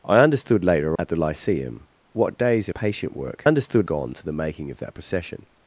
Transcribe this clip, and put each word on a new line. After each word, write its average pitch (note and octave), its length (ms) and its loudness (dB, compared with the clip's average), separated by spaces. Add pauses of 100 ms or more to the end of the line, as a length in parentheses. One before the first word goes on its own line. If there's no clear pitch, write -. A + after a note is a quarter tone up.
I G#2 160 4
understood B2+ 460 4
later D#2+ 340 2
at D#2+ 80 -4
the E2+ 80 -2
Lyceum, D#2 720 -2 (260)
what A2 240 0
days A#2 340 0
patient - 440 -4
work C2+ 280 -10
understood C3 460 4
gone C#2 280 -4
to - 100 -16
the D#2 80 -6
making D#2 380 -6
of C2 80 -12
that - 160 -12
procession. - 540 -8 (180)